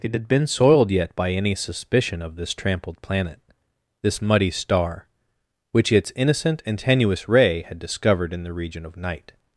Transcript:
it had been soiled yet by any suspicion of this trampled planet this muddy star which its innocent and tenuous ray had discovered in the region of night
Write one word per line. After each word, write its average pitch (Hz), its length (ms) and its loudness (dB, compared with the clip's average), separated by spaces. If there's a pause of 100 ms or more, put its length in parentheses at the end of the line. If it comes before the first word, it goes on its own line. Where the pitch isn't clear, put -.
it 113 120 -4
had 117 140 -4
been 139 200 4
soiled 131 420 6
yet 92 260 0
by 92 160 0
any 98 240 0
suspicion 95 680 -4
of 82 160 -10
this 87 180 -8
trampled 92 460 -4
planet 95 400 -4 (640)
this 104 180 0
muddy 104 300 2
star - 560 -2 (640)
which 117 200 2
its 101 240 2
innocent 151 500 -2
and 110 120 -4
tenuous 123 500 0
ray 104 360 2
had 85 160 -14
discovered 87 520 -2
in 87 120 -8
the 87 100 -10
region 82 320 -8
of 82 100 -16
night 87 380 -10 (240)